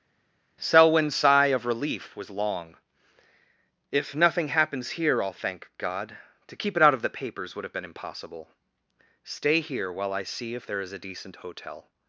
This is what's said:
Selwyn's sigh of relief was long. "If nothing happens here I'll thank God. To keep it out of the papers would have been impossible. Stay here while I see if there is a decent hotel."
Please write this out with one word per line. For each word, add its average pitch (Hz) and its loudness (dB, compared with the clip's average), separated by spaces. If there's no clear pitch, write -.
Selwyn's 160 6
sigh 139 6
of 127 0
relief 120 -4
was 101 -10
long. 95 -4
"If 139 -2
nothing 160 2
happens 147 -2
here 147 2
I'll 98 -2
thank - -8
God. 101 -6
To 120 -16
keep - -4
it 160 6
out 147 8
of 113 -6
the 113 0
papers 104 -8
would 98 -6
have 90 -12
been 90 -8
impossible. 82 -12
Stay 156 0
here 104 -4
while 98 -2
I 98 -2
see 117 -8
if 123 -8
there 101 -4
is 92 -8
a 95 -12
decent 95 -12
hotel." 78 -12